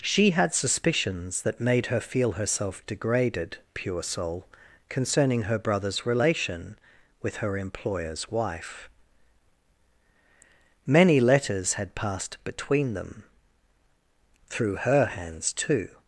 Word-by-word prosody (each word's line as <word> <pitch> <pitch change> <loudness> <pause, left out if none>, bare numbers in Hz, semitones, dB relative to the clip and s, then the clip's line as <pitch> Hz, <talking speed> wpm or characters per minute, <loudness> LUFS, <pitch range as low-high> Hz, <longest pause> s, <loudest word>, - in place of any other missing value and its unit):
She 200 +1 +5
had 170 -1 +2
suspicions 90 - +1
that 110 - -3
made 125 0 +2
her 120 -2 0
feel 120 +1 -1
herself 100 -2 -2
degraded, 115 -4 -1 0.2
pure - - -5
soul, 85 +2 -5 0.4
concerning 130 -2 +1
her 110 +2 -1
brother's 100 -1 -2
relation 120 - 0 0.4
with - - -5
her 100 -2 -3
employer's 85 -4 -6
wife. 110 -7 -5 2.0
Many 160 +1 +8
letters 120 -8 +4
had 100 -1 -7
passed 100 -5 -5
between 140 -4 -1
them, 90 - -10 1.2
through 100 -5 -2
her 140 +6 +4
hands 80 -4 -4
too. - - -1
110 Hz, 110 wpm, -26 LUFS, 95-125 Hz, 2.0 s, Many